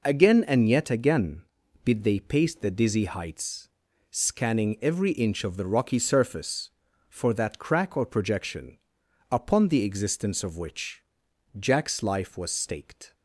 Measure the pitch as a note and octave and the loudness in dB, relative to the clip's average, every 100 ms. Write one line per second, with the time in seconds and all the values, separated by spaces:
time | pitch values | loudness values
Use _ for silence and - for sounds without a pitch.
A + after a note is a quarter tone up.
0 | D3 C#3+ F#3+ A#3 F3 C3 A2 C3 - A#2 | -2 6 8 6 6 4 6 4 2 0
1 | C3 D#3 E2+ D2+ _ _ _ _ - A2+ | 2 2 -2 -6 _ _ _ _ -2 2
2 | G#2 G2+ _ C#3+ D#3+ - G#2 F#2+ A2+ G#2+ | 2 0 _ 0 0 -2 -6 0 0 2
3 | F#2+ F#2+ E2+ - - - - _ _ _ | -2 -6 -10 -10 -10 -10 -16 _ _ _
4 | _ - - - A#2 A2+ G#2+ G#2+ C#3+ F3 | _ -4 -4 -2 0 2 0 0 -2 0
5 | G3 - A2+ G2 G2+ F2+ F#2 A2+ B2+ B2 | 0 2 0 0 -6 -4 0 0 0 -2
6 | - C#3 A#2+ D#2+ - - - _ _ _ | 2 2 2 -4 -8 -10 -12 _ _ _
7 | _ - B2 A2 A2 - - D#3+ F#3+ C#3+ | _ -4 -2 0 -4 -6 -2 0 0 -4
8 | A#2 A2+ G2 G2+ - - B1+ - _ _ | -2 -2 0 -2 -4 -10 -14 -20 _ _
9 | _ _ _ B2 - G#3 G#3 D3 G2+ G2 | _ _ _ -4 2 2 4 2 0 -2
10 | G2+ - G#2 F#2 G2 E2 E2 - - - | -4 -2 -4 -4 -6 -8 -10 -10 -12 -14
11 | _ _ _ _ _ G2+ G#2 C3+ - - | _ _ _ _ _ -6 0 0 0 -4
12 | G#2+ G2 F#2 - E2+ - - D#2 - - | -2 -2 -4 -8 -8 -6 -6 -10 -12 -20
13 | - _ | -20 _